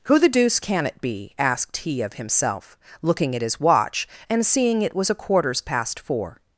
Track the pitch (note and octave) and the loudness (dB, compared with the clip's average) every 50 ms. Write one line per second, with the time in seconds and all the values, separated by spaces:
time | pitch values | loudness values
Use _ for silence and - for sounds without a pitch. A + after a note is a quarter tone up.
0 | _ - C#4+ D#4 E4+ E4 B3 B3 A#3+ A#3+ - - - - G3+ F3 D3 A#2 - - | _ 4 4 6 6 4 4 4 4 4 2 0 -2 -2 -2 0 -2 -2 -4 -4
1 | - B2 A2 G2 G2+ G2 _ - C#3 C3 B2 - - - - - - E3 C#3+ B2 | -6 -6 -4 -6 -10 -14 _ -2 0 0 0 -2 -6 -8 -10 -8 -6 -4 -4 -4
2 | A2 G#2 - - A#2 G#2 - - C#3 A#2+ G2 F#2 - - - _ _ - - - | -4 -6 -6 -10 -6 -4 -2 0 0 -2 -2 -4 -10 -18 -20 _ _ -20 -18 -4
3 | - D#3+ E3+ - E3+ C3 A#2+ A#2+ A#2 A2+ - - C#3 E3+ D#3 A#2+ - - - - | -2 -2 0 0 0 -2 -2 -4 -4 -4 -4 0 4 4 4 4 2 0 -4 -8
4 | - _ - - - - A3+ A3+ A3+ - - C4+ B3+ A#3 A3+ A3 G#3 - - F#3 | -8 _ -14 -20 -6 -2 -2 0 0 0 2 2 2 2 2 2 0 0 -2 -2
5 | F#3+ - G#3 - - - G3 F3+ D#3 C3 B2 - _ - - B2 A#2 - - - | -2 -2 -2 -4 0 2 2 2 2 2 -4 -4 _ -2 -4 -2 -2 -4 -8 -12
6 | - - C#3+ A2+ G2 E2 - _ _ _ _ | -6 -4 -4 -4 -4 -6 -10 _ _ _ _